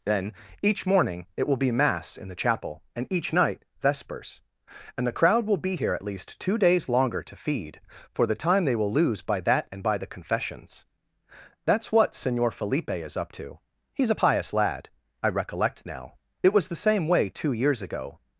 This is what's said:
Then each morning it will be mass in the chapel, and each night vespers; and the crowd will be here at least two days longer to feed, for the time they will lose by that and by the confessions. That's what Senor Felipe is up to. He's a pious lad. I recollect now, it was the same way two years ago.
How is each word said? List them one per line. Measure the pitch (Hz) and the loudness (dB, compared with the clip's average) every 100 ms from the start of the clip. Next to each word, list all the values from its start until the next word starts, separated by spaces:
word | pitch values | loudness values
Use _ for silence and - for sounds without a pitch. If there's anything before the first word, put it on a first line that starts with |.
Then | - 104 98 - - - | 0 0 -2 -10 -20 -2
each | 202 - 180 | 0 0 2
morning | 190 117 87 90 - | 4 2 -2 -8 -4
it | 135 | 0
will | 131 | 2
be | 131 | 2
mass | 120 143 87 - - | 4 2 0 -6 -12
in | 95 | -10
the | 90 | -2
chapel, | 120 113 82 76 _ | 0 0 -4 -10 _
and | - 120 | -8 -4
each | 180 - | -4 0
night | 170 139 95 _ _ | 2 2 0 _ _
vespers; | 135 147 - 67 - - _ _ _ - - - | 0 0 -8 -12 -10 -18 _ _ _ -20 -12 -4
and | |
the | 123 | -2
crowd | - 165 226 | 2 4 4
will | 214 190 | 0 0
be | 185 | 0
here | 175 110 | -2 0
at | 92 104 | -2 -4
least | 95 - - | -6 -10 -6
two | - 214 | -2 2
days | 185 180 - | 4 2 2
longer | 123 131 92 | 2 2 -2
to | - | -8
feed, | 101 - 139 76 - - - - | -8 -4 -4 -6 -14 -20 -20 -10
for | - | -2
the | 113 | 0
time | 110 160 196 | 0 2 2
they | 160 117 | 2 0
will | 104 | 2
lose | 120 165 104 | 2 0 0
by | - 98 | -2 -2
that | 90 131 - | 2 0 0
and | 98 | -4
by | 107 104 | -2 -2
the | 98 | -4
confessions. | - - 113 - 65 58 - - _ _ _ _ - - _ | -12 -2 -2 -2 -10 -14 -18 -20 _ _ _ _ -20 -20 _
That's | - 214 - | 0 0 4
what | 220 - | 4 4
Senor | - 131 120 120 | 0 -2 2 0
Felipe | - 104 143 127 | 0 -2 -2 -2
is | 92 78 95 | -6 -4 -6
up | 87 | -6
to. | - 71 - _ _ _ | -8 -12 -12 _ _ _
He's | - 233 | -2 0
a | 214 | 4
pious | 170 110 85 | 4 2 0
lad. | 107 101 69 - _ _ _ | 2 2 0 -12 _ _ _
I | 110 | 0
recollect | 95 92 90 110 - 87 | 0 -4 0 -2 -2 -10
now, | 69 65 _ _ _ | -10 -12 _ _ _
it | 185 | 4
was | 202 - | 4 0
the | 170 | 0
same | 214 214 156 | 0 2 2
way | 170 101 | 2 0
two | - 151 | -2 -2
years | 113 135 120 | 0 0 0
ago. | 92 73 67 - _ | -4 -6 -8 -12 _